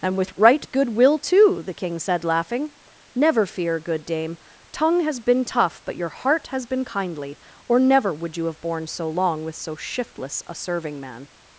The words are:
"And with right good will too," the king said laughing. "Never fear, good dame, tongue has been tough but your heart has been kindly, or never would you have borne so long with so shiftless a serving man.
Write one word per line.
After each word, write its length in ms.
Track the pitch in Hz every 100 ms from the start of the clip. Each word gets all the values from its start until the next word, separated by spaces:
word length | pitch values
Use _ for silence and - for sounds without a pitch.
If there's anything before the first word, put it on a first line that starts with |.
"And 160 | 185 190
with 160 | 180
right 300 | - 220 294 -
good 180 | 262 254
will 300 | 214 262 302
too," 420 | - 370 415 170
the 100 | 165
king 260 | - 180 165
said 240 | - 175
laughing. 480 | 170 165 170 247 294 _ - _ _
"Never 320 | 247 311 240
fear, 340 | 190 - 170 165
good 260 | 160 160
dame, 320 | 156 160 160 170 - - -
tongue 300 | - 320 349
has 180 | 311 254
been 260 | 233 254
tough 360 | 247 254 175 -
but 120 | - -
your 120 | 170
heart 400 | - 262 311 -
has 180 | 262 240
been 180 | 262
kindly, 540 | 254 202 190 151 139 147 - - -
or 100 | 247
never 360 | 262 269 214
would 220 | 160 165 165
you 100 | 165
have 140 | 160
borne 240 | 170 165 160
so 240 | - 160
long 340 | 160 185 156
with 120 | 160 -
so 200 | - 156
shiftless 680 | - - 233 - 135 - -
a 80 |
serving 460 | 165 - 175 151 147
man. 280 | 135 120 139 _ _